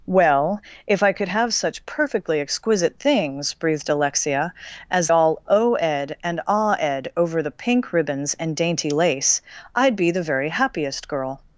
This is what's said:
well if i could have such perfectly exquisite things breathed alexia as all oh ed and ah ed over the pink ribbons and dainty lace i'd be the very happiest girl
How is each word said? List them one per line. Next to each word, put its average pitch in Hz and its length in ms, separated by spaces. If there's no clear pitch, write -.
well 175 540
if 202 160
i 196 100
could 196 140
have 220 260
such - 320
perfectly 202 540
exquisite 170 580
things 151 560
breathed 156 340
alexia 147 640
as 170 220
all 160 360
oh 226 280
ed 147 500
and 170 240
ah 208 320
ed 135 380
over 165 240
the 147 80
pink 240 420
ribbons 143 480
and 160 160
dainty 165 320
lace 147 540
i'd 262 180
be 180 160
the 180 120
very 147 260
happiest 160 580
girl 135 360